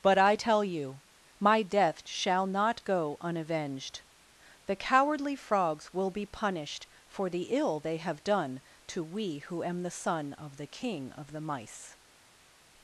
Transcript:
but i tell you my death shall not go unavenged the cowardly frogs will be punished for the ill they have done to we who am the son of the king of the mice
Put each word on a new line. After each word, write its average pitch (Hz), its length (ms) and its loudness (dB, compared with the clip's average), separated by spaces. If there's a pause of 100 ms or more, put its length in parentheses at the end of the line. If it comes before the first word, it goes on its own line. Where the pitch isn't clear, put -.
but 190 160 6
i 196 180 8
tell 214 300 4
you 143 380 -4 (400)
my 214 220 6
death 185 440 2
shall 190 400 2
not 202 380 0
go 160 360 0
unavenged 156 800 -4 (640)
the 196 100 -2
cowardly 277 580 2
frogs 175 580 0
will 190 180 0
be 208 160 -6
punished 180 600 -6 (200)
for 190 220 -4
the 175 200 -2
ill 226 320 0
they 160 160 -2
have 160 260 -6
done 151 380 0 (280)
to 185 140 -4
we 165 360 -4
who 165 260 -6
am 175 180 -4
the 175 140 -6
son 156 380 -2
of 143 220 -14
the 147 120 -12
king 160 440 -6
of 147 200 -14
the 156 80 -8
mice 143 560 -10 (880)